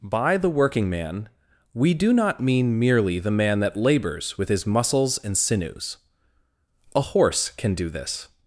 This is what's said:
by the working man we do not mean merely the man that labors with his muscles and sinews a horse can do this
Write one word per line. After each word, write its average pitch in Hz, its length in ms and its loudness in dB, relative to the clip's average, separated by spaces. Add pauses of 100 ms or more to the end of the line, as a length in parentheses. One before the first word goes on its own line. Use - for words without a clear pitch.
by 117 340 0
the 185 120 0
working 139 400 2
man 87 400 -6 (460)
we 147 180 2
do 185 180 2
not 220 300 0
mean 127 380 2
merely 113 400 2
the 101 120 -2
man 104 280 2
that 101 180 0
labors 107 600 0
with 98 100 -4
his 101 160 0
muscles 127 540 0
and 101 180 -6
sinews - 600 -4 (960)
a 139 60 2
horse 139 500 2
can 101 240 -2
do 85 160 -4
this - 380 -10 (180)